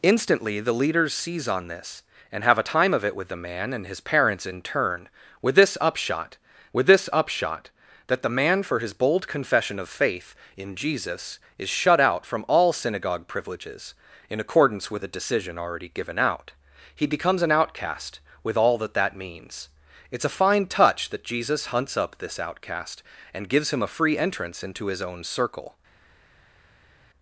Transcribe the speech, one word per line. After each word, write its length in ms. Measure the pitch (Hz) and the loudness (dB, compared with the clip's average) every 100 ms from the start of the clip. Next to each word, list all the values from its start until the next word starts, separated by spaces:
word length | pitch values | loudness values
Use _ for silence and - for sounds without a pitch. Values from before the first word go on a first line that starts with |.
Instantly 560 | 180 220 - 151 110 104 | 4 4 2 0 0 -2
the 140 | 113 | -2
leaders 400 | 117 143 165 156 | 0 2 2 0
seize 340 | - - 170 117 | -4 -6 -6 -4
on 200 | 92 87 | -4 -6
this, 360 | 85 - - _ _ _ | -12 -12 -18 _ _ _
and 120 | 101 | 0
have 140 | 117 110 | 4 4
a 60 | |
time 340 | - 156 190 | 2 2 2
of 100 | 139 | 2
it 120 | 104 98 | -2 -4
with 120 | 90 | -8
the 80 | 90 | -8
man 360 | 87 90 110 | -8 -6 -6
and 140 | 127 92 | -6 -8
his 140 | 95 | -12
parents 460 | - 156 120 95 98 | 0 4 4 2 -6
in 160 | 92 | -8
turn, 460 | - 147 110 90 90 _ - - | -6 -2 -2 -4 -10 _ -20 -2
with 120 | 123 | 4
this 240 | 143 196 - | 6 6 4
upshot 560 | 160 - - 82 82 - _ - - | 0 0 -4 -4 -6 -16 _ -20 -4
with 120 | 120 131 | 2 8
this 240 | 190 - | 6 6
upshot, 580 | 156 - - 82 80 - _ _ - - | 0 0 -4 -4 -6 -12 _ _ -20 -4
that 140 | 131 | -2
the 80 | 123 | 0
man 340 | 123 151 190 | 0 2 0
for 160 | 190 120 | 0 -2
his 140 | 113 | -2
bold 340 | - 127 180 - | 0 2 2 -2
confession 520 | 147 131 123 - 98 | -8 0 0 0 -6
of 80 | 90 | -8
faith 480 | - 135 87 - - - - | 0 0 0 -12 -20 -20 -14
in 180 | 98 92 | -12 -6
Jesus 640 | 151 139 90 90 - - _ - | -4 -4 -6 -8 -10 -16 _ -10
is 120 | 98 | -6
shut 300 | - 180 170 | 0 4 6
out 260 | 135 87 - | 6 2 -4
from 180 | 113 - | -6 2
all 260 | 151 180 | 4 4
synagogue 540 | - 123 104 92 87 - | 2 -4 -2 -2 -4 -6
privileges, 640 | 98 92 90 80 - - - - - _ | -8 -8 -12 -12 -14 -16 -20 -20 -20 _
in 100 | 107 | -6
accordance 520 | - 165 139 104 - | 4 6 6 4 -6
with 120 | 104 | -8
a 60 | 98 | -6
decision 480 | - - 117 90 85 | -8 -2 -2 -2 -8
already 320 | 87 85 87 | -8 -8 -8
given 300 | - 87 87 | -8 -6 0
out. 320 | 120 82 - _ _ - - | 0 0 -10 _ _ -20 -20
He 120 | - 143 | -4 -2
becomes 360 | 147 175 190 | 0 0 2
an 100 | 160 | 2
outcast, 680 | 156 - - 87 78 - - _ - | 4 2 -2 -8 -8 -12 -16 _ -8
with 140 | 113 110 | -2 4
all 200 | 117 120 | 4 4
that 160 | 107 101 | 0 0
that 200 | 98 95 | 0 -2
means. 540 | 92 82 - - - _ _ - - | -12 -12 -16 -16 -18 _ _ -20 -12
It's 160 | 127 147 | -4 -4
a 40 | |
fine 360 | - 190 208 185 | 2 4 4 0
touch 440 | - 156 - - | 6 6 4 -8
that 140 | 107 | -10
Jesus 440 | - 120 117 151 - | -6 -6 -2 -4 0
hunts 280 | 123 135 - | -2 0 -2
up 220 | 90 - | -4 -6
this 200 | 87 - | -10 -8
outcast 640 | 82 - - 87 87 - - - - | -8 -10 -10 -10 -10 -16 -20 -20 -14
and 140 | 92 98 | -12 0
gives 240 | 135 151 | 0 0
him 100 | 135 | -2
a 60 | 101 | -4
free 300 | - 156 151 | 0 0 0
entrance 440 | 170 - 87 - | -2 -4 -8 -8
into 240 | 95 - 101 | -10 -6 -6
His 140 | 92 | -4
own 220 | 90 90 | -6 -8
circle. 540 | 85 - 120 - - _ _ _ _ _ _ _ _ _ _ _ _ _ _ _ | -8 -4 -4 -4 -16 _ _ _ _ _ _ _ _ _ _ _ _ _ _ _